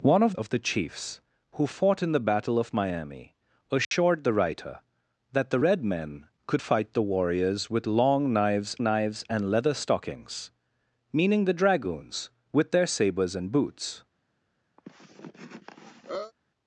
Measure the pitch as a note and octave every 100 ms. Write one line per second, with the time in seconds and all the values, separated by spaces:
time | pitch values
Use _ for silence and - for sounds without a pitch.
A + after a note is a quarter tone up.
0 | C3+ F#3 A3+ F#3 A2 B2 - A2 D2+ -
1 | - - _ _ _ - D3 - F#3+ F#3+
2 | F3 D3+ G#2+ G#2 A2+ A#2 A2+ A2 G2 F2
3 | D2+ C2+ B1 _ _ _ _ C3+ - -
4 | F3 E3 C3 G#2+ F2 D2 - B1+ _ _
5 | _ _ _ C3+ C3 C3 D#3+ G3 A2 E2+
6 | D#2 C#2+ - _ - D3 - A2+ G#2+ -
7 | G#2 F#2 F2+ F2+ F#2 G2+ - A2+ A2+ A2
8 | C3 C#3 C#3+ G#2+ G#2 G#2 G#2 - A2+ G#2+
9 | G#2+ G#2+ - A2 G2 G#2+ C#3 C#3 - G#2
10 | - C#2+ - - - _ _ _ _ _
11 | _ D3+ F#3+ G#3 F#3+ E3+ G3 F3+ G2 D#2
12 | A#2+ - - _ _ C3+ D#3 F3+ F3 -
13 | G2+ F2+ F2+ F#2 F#2 C#3+ F#2+ - - -
14 | _ _ _ _ _ _ _ _ - -
15 | - - - - A#3+ - - - - -
16 | - F#3+ G#3+ _ _ _